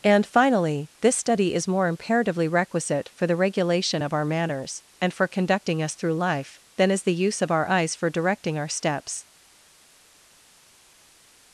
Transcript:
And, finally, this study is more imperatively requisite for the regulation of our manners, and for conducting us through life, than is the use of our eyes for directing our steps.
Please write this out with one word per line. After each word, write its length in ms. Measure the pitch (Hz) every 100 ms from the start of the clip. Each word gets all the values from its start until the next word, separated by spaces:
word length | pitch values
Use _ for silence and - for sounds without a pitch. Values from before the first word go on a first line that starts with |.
And, 220 | 208 208
finally, 640 | 208 240 269 226 165 147 151 _
this 140 | 226
study 380 | - - 226 185
is 140 | 170 180
more 200 | 185 180
imperatively 600 | 165 - 233 214 170 160
requisite 640 | 170 185 170 - 143 -
for 140 | - 170
the 80 |
regulation 680 | 170 190 190 175 175 - 160
of 120 | 147
our 120 | 151
manners, 580 | 151 160 165 139 131 - - _
and 120 | 180
for 140 | - 190
conducting 560 | - 185 190 - 160
us 120 | 156
through 200 | - 170
life, 460 | 160 180 147 139 - _ -
than 140 | 190
is 120 | 196
the 120 | -
use 260 | 175 196 -
of 100 | 165
our 160 | 165 151
eyes 300 | 185 160 -
for 120 | 170
directing 480 | 165 175 202 170 156
our 120 | 156
steps. 580 | - 165 143 - - - _ _ _ _ _ _ _ _ _ _ _ _ _ _ _ _ _ _ _ _ _ _